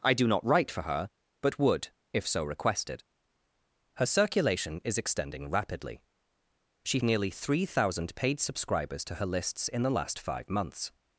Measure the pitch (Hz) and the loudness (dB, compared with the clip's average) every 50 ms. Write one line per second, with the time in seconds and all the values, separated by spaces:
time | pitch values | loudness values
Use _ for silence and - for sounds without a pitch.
0 | - 131 131 120 123 113 107 87 - 113 143 180 151 - - - 82 82 71 76 | 4 4 4 6 6 4 4 4 4 4 4 4 4 2 -4 -6 -2 -2 -2 -2
1 | 90 104 _ _ _ _ _ _ - 139 - - 143 127 90 71 - - _ _ | -2 -4 _ _ _ _ _ _ -2 0 2 4 4 4 4 2 -2 -10 _ _
2 | _ _ - 107 - - - 90 78 73 76 - - 117 101 - - - 65 - | _ _ -4 -4 -2 0 -2 -2 -2 -2 -4 0 0 0 0 0 -4 -6 -8 -10
3 | _ _ _ _ _ _ _ _ _ _ _ _ _ _ _ _ _ _ _ - | _ _ _ _ _ _ _ _ _ _ _ _ _ _ _ _ _ _ _ -2
4 | 131 - - 196 208 202 - 208 160 117 92 90 - 80 78 85 - 120 98 - | 0 2 4 2 2 4 2 2 4 4 2 0 -2 -6 -6 -4 -4 -2 -4 -2
5 | - - - - 73 71 69 67 71 71 82 101 104 - - - 67 62 57 60 | -2 -2 -2 -2 -4 -4 -6 -8 -6 -2 -2 -2 0 -2 -6 -6 -6 -10 -10 -12
6 | _ _ _ _ _ _ _ _ _ _ _ _ _ _ _ _ _ - - 131 | _ _ _ _ _ _ _ _ _ _ _ _ _ _ _ _ _ -2 0 2
7 | 117 117 113 104 101 95 - - - - 143 165 190 - - 139 110 98 90 90 | 4 4 4 2 0 -2 -4 -6 0 0 2 2 2 0 2 2 2 2 0 -2
8 | 85 - - - - 131 143 143 - - - - - - 104 80 76 - 69 69 | -4 -4 -4 -2 -2 -2 0 0 -4 -4 -4 -6 -2 0 0 0 0 -2 -6 -8
9 | - - 85 82 104 92 90 90 - - - - - - - 120 120 135 131 95 | -6 -8 -4 -4 -2 0 0 -2 -2 -2 -6 -6 -6 -4 -2 0 0 2 2 0
10 | 69 - - - - - 69 62 123 - 92 104 95 78 - - - - _ _ | 0 -2 -6 -6 -4 -4 -4 -4 -4 -2 -2 0 0 -2 -6 -10 -10 -10 _ _
11 | _ _ _ | _ _ _